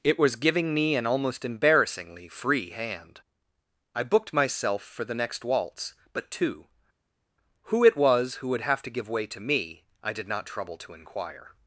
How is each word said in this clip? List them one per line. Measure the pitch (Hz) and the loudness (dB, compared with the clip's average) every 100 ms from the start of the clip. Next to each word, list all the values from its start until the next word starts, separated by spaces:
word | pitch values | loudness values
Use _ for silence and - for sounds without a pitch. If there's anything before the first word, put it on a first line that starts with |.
It | 143 156 | 2 4
was | 143 | 4
giving | 113 156 165 165 | 4 2 2 0
me | 151 156 | 0 2
an | 139 | 0
almost | 117 135 135 - | 2 0 0 -2
embarrassingly | 123 110 147 156 110 - 85 85 90 | -8 2 4 6 4 -4 -14 -16 -18
free | - 127 143 87 | -6 0 0 -2
hand. | 113 117 90 82 - _ _ _ _ _ _ _ | -8 -8 -10 -14 -20 _ _ _ _ _ _ _
I | 120 | -6
booked | 120 113 - | 0 0 2
myself | 151 135 - 113 101 | 0 0 0 -2 -2
for | - - | -6 -10
the | 113 | -6
next | 117 120 - | -4 -4 -6
waltz | 120 127 85 - - _ _ | -2 -2 -2 -10 -14 _ _
but | 123 - | -10 -10
two, | - 165 78 - _ _ _ _ _ _ _ _ _ | -4 -4 -4 -16 _ _ _ _ _ _ _ _ _
who | - 226 | -4 6
it | 233 147 | 6 8
was | 143 123 127 - | 4 4 2 -4
who | 131 | -4
would | 120 | -2
have | 120 139 | -2 -4
to | 131 | -4
give | 120 107 | -8 -4
way | 113 107 | -4 -4
to | - | -8
me | 113 143 82 80 _ _ | -2 -2 -2 -14 _ _
I | 107 | -8
did | 107 101 | -8 -6
not | 104 - | -6 -6
trouble | - 90 82 | -8 -8 -10
to | - | -14
inquire. | 82 78 101 85 73 - _ | -18 -12 -8 -8 -10 -20 _